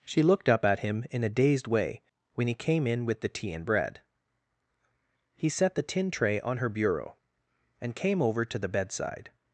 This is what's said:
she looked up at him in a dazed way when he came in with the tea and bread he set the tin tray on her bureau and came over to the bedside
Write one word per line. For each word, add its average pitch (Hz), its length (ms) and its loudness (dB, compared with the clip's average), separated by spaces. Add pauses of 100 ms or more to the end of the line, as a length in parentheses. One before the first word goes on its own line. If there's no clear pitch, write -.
she - 200 2
looked 175 260 4
up 113 160 4
at 101 140 4
him 107 320 -2
in 120 120 -2
a 110 60 0
dazed 131 380 2
way 110 340 0 (320)
when 120 140 -2
he 117 80 -2
came 160 320 0
in 120 180 0
with 113 160 -2
the 107 80 -2
tea 98 240 -6
and 82 100 -8
bread 90 380 -2 (1300)
he - 120 -2
set 185 300 0
the 208 60 0
tin 190 280 -4
tray 104 300 0
on 127 160 -4
her 120 140 -2
bureau 101 480 0 (640)
and 120 120 -8
came 190 280 0
over 117 240 2
to - 120 -8
the 95 140 -4
bedside - 580 -4 (240)